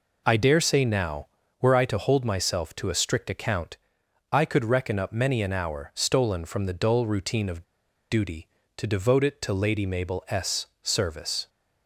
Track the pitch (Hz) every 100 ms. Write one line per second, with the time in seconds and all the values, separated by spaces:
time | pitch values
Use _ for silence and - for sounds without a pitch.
0 | _ _ - 113 131 160 - 143 127 104
1 | 85 73 - _ _ _ 127 127 127 107
2 | - 139 120 95 - 92 82 - 98 82
3 | - 123 - 98 - 98 80 - _ _
4 | _ _ _ 135 160 147 110 127 - 101
5 | 95 113 135 123 98 95 85 73 - -
6 | - 139 120 90 82 104 95 87 113 120
7 | 117 104 - 113 101 85 - _ _ _
8 | _ 110 95 82 - _ _ - 107 98
9 | 104 135 139 - - 95 104 107 95 92
10 | 90 92 - 101 - - - _ - -
11 | 90 76 76 - - _ _ _